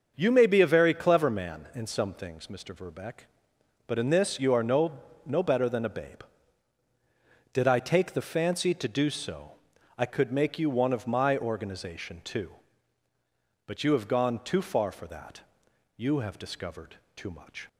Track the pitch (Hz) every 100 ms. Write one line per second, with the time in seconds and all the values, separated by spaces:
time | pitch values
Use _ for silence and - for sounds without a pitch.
0 | _ - 196 254 226 196 175 165 170 160
1 | 180 170 147 104 87 80 - 123 110 -
2 | 101 90 90 80 - 98 - 90 90 82
3 | 104 - - _ _ _ _ _ - 117
4 | 123 170 196 - 135 120 113 135 165 139
5 | - - - 147 185 127 123 117 117 90
6 | 71 - - _ _ _ _ _ _ _
7 | _ _ _ _ _ 127 127 123 - 170
8 | 185 175 - 160 170 180 180 175 120 120
9 | 147 - - 78 73 - _ _ _ -
10 | 123 - 123 131 151 - 156 123 127 123
11 | 117 123 139 139 113 107 101 92 92 85
12 | - 85 - 117 87 - _ _ _ _
13 | _ _ _ _ _ _ - 104 143 143
14 | 101 123 123 117 - 185 185 120 101 -
15 | 82 80 - - _ _ _ _ _ -
16 | 120 147 107 - - - 90 85 82 -
17 | _ - 101 80 - - -